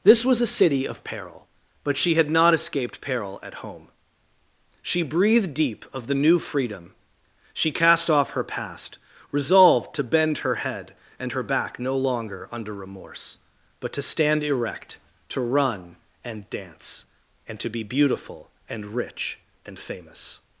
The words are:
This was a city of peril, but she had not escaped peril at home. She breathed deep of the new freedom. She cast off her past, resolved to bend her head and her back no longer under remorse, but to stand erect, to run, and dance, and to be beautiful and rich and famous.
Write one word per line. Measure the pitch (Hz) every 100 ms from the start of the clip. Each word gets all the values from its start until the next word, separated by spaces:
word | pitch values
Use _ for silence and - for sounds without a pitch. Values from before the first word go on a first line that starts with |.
This | 190 214
was | 247 240
a | 240
city | - 180 139 135
of | 117
peril, | - 110 90 82 _ _ _ _
but | 147
she | 139 175
had | 160 151
not | 165 170
escaped | 165 - 143 120 -
peril | - 127 101 98
at | 101 -
home. | 110 85 80 _ _ _ _ _ _ _ _ _
She | - 180
breathed | 151 156 214 226 190
deep | 135 143 104 -
of | 135 117
the |
new | 139 151 175
freedom. | - 143 123 95 85 _ _ _ _ _ _
She | - 160
cast | - 165 170 -
off | 151 135
her | 135
past, | - - 104 85 - - _ - -
resolved | 143 127 190 180 127 -
to | -
bend | 120 156 156 151
her | 135
head | 120 135 107 90 _ _ _
and | 127
her | 131
back | 107 135 110 -
no | 127
longer | 135 131 123 110 95 92
under | 120 104
remorse, | 101 95 98 82 80 - - _ _ _ _
but | 123
to | -
stand | 135 - 151 151
erect, | 147 131 113 90 - - _ _ _
to | 135
run, | 120 139 135 101 90 92 _ _
and | 123 107 98
dance, | 110 92 80 - - - _ _ _ -
and | 107
to | 120
be | 117
beautiful | 104 131 143 120 - 82 76 _ -
and | 113
rich | 104 113 90 - - - _ _ -
and | 95
famous. | - 98 82 - - - _ _